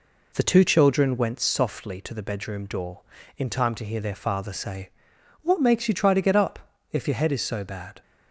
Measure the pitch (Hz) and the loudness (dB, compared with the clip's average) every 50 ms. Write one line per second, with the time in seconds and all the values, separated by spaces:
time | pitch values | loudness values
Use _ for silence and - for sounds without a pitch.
0 | _ _ _ _ _ _ _ - - - - 185 190 - - 170 147 143 131 - | _ _ _ _ _ _ _ -2 -2 6 6 6 6 6 6 6 6 6 6 4
1 | 139 135 127 117 120 113 123 - - - - - 131 110 - - - 110 95 92 | 2 2 2 0 -2 -2 -2 -4 -4 -4 0 0 -2 -2 -2 -10 -10 -10 -10 -8
2 | _ - 120 110 101 - 104 98 - - 104 101 101 98 - 98 90 90 90 - | _ -10 -10 -8 -6 -6 -6 -6 -6 -6 -6 -6 -6 -6 -6 -6 -6 -6 -10 -14
3 | _ _ - - - - _ - 139 117 - 131 127 117 113 - 110 101 113 110 | _ _ -20 -20 -20 -20 _ -6 -6 -4 0 0 0 0 -2 -4 -6 -6 -6 -4
4 | 101 104 95 - - 113 101 98 98 101 95 - - 110 95 95 95 - _ _ | -4 -4 -6 -4 -2 -2 -2 -2 -4 -6 -10 -8 -8 -8 -8 -10 -12 -14 _ _
5 | _ _ _ _ _ _ _ _ _ 320 370 381 269 240 240 233 - - 196 - | _ _ _ _ _ _ _ _ _ 0 2 4 4 4 4 2 2 -2 0 2
6 | - 196 190 190 180 196 190 208 196 - - - - _ _ _ _ _ - 117 | 2 4 2 4 2 2 2 2 2 0 -4 -14 -20 _ _ _ _ _ -6 -4
7 | - 147 127 107 151 160 143 120 - - 120 104 98 95 98 92 90 95 - - | -2 -2 -2 0 0 -2 -2 -2 -4 -6 -6 -6 -6 -8 -10 -12 -12 -14 -18 -20
8 | _ _ _ _ _ _ | _ _ _ _ _ _